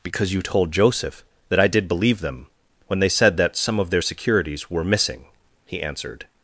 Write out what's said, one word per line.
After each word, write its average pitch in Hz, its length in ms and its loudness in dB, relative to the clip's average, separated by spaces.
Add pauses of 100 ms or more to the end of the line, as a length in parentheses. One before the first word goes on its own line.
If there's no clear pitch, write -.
"Because 92 300 -2
you 95 80 0
told 90 300 0
Joseph 95 520 0 (260)
that 95 100 2
I 98 80 6
did 95 200 2
believe 107 340 0
them 65 260 -8 (400)
when 98 120 -2
they 95 100 4
said 101 280 4
that 87 200 0
some 110 220 -2
of 92 100 -2
their 90 120 2
securities 82 680 -2
were 82 140 -2
missing," 95 420 -2 (400)
he 80 160 -8
answered. 71 440 -10 (180)